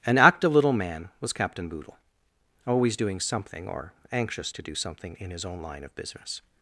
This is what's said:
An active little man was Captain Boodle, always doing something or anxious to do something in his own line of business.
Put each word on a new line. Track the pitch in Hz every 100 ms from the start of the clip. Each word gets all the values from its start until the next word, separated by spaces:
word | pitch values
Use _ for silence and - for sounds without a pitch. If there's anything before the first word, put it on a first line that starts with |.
An | - 127
active | 143 - 175
little | 147 143
man | 120 90 80 87 _
was | 113
Captain | - 98 - 85
Boodle, | 80 - - _ _ _ _ _ _
always | - 123 123 107
doing | 107 95
something | - 113 98 82 95
or | - 87 _ _
anxious | 123 113 - 85
to | -
do | - 78
something | 90 80 90 82
in | 92
his | 87
own | 90 90
line | 80 73
of | 71 -
business. | - - - - _ _